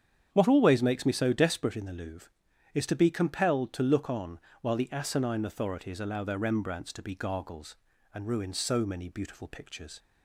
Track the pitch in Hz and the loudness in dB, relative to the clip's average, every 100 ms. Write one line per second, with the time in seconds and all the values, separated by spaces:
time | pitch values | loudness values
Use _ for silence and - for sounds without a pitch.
0 | _ _ _ 196 190 285 202 127 123 127 | _ _ _ 2 6 8 8 6 4 2
1 | 139 - 131 120 165 - 120 110 95 87 | 0 2 0 4 2 2 -4 -4 -10 -10
2 | 82 82 - _ _ _ _ 147 - 147 | -12 -14 -20 _ _ _ _ -6 -2 4
3 | 170 - 175 - 190 139 123 - 131 143 | 4 4 0 2 2 2 -2 0 4 4
4 | - 120 87 82 _ _ 123 117 127 139 | 2 -6 -6 -12 _ _ -2 0 -2 -4
5 | 139 143 127 113 104 - 104 90 - 92 | -2 -2 0 -2 -4 -4 -4 -4 -8 -8
6 | 101 104 101 98 110 110 95 87 - - | -6 -4 -4 -2 0 2 0 -4 -8 -10
7 | 107 92 101 95 90 82 76 - _ _ | -10 -6 -4 -4 -6 -14 -14 -20 _ _
8 | _ 104 104 117 95 92 - 123 104 92 | _ -10 -4 -4 -4 -6 -2 0 0 -4
9 | 90 101 95 - 87 - - - 78 - | -8 -8 -10 -10 -14 -14 -16 -16 -16 -18
10 | _ _ | _ _